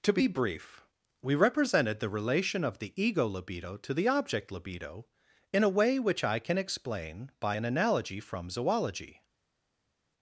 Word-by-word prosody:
To 205 - +5
be 260 - +4
brief: 125 - -3 0.4
We 135 +2 +1
represented 205 - +4
the 110 - -2
relation 145 - 0
of 120 -9 -3
the 105 - -8
ego 195 - +2
libido 95 -1 -8
to 135 - -5
the 170 - +1
object 260 - 0
libido 90 -1 -10 0.5
in 195 +2 +5
a 210 - +6
way 215 +7 +4
which 190 -7 0
I 110 +2 +1
can 170 +10 -1
explain 115 - -5
by 105 0 -1
an 105 +2 -3
analogy 120 - +1
from 90 -4 -9
zoology. 120 +7 -2
125 Hz, 160 wpm, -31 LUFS, -, 0.5 s, a